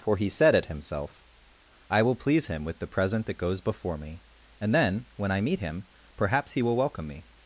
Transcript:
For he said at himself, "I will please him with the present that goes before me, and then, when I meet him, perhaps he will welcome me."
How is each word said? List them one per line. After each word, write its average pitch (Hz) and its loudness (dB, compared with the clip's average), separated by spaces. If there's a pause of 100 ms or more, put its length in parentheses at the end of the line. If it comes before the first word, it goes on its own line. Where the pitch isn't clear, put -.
For 104 2
he 101 0
said 156 6
at 87 4
himself, 73 -8 (640)
"I 107 4
will 120 4
please 147 2
him 76 -4
with 82 -6
the 85 -6
present 98 0
that 95 -6
goes 92 -2
before 90 -4
me, 78 -12 (360)
and 107 0
then, 123 2 (100)
when 101 -2
I 95 0
meet 156 -2
him, 87 -6 (320)
perhaps 117 0
he 131 0
will 117 2
welcome 127 -2
me." 73 -12 (220)